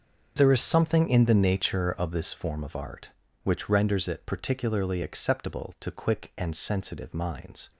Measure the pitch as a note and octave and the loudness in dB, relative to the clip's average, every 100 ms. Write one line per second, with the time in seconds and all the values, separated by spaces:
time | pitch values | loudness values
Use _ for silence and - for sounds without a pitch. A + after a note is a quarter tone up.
0 | _ _ _ - C#3 C3 - E3 E3 E3 | _ _ _ 2 4 4 4 2 4 2
1 | D#3+ A#2+ A#2 G#2+ F#2+ F#2 - F#2+ F2+ - | 4 4 6 6 4 2 0 0 -2 -2
2 | E2+ E2+ - - E2+ D2+ D2 C#2+ A1+ - | -2 -2 -4 -4 -6 -4 -6 -8 -8 -12
3 | - _ _ _ - F2+ - G#2 G#2 G2 | -18 _ _ _ -2 -2 2 2 4 0
4 | F2+ D#2+ - G2+ - B2+ A#2 G#2+ F#2 F2+ | 0 -4 -4 -6 -2 -2 0 0 0 -2
5 | - - - C3 F2+ D2 - - - - | -2 -2 0 -2 -4 -8 -10 -8 -10 -4
6 | - A2+ - - F2 D#2 - G2+ - D#2+ | -2 -2 -6 -6 -4 -2 -2 -2 -4 -8
7 | - E2 F2 D#2 - - - | -8 -4 -4 -6 -10 -12 -10